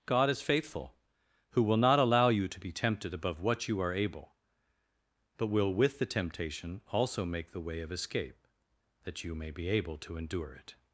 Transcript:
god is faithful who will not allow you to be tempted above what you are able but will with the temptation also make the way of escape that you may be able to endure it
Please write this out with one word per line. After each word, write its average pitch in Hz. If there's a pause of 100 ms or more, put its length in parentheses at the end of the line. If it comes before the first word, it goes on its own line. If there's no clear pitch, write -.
god 135
is 139
faithful 143 (560)
who 123
will 110
not 127
allow 123
you 101
to 90
be 92
tempted 104
above 82
what 117
you 104
are 90
able 92 (1040)
but 113
will 101
with 131
the 123
temptation 87 (100)
also 110
make 85
the 92
way 82
of 80
escape - (580)
that 85
you 82
may 80
be 85
able 90
to -
endure 80
it - (200)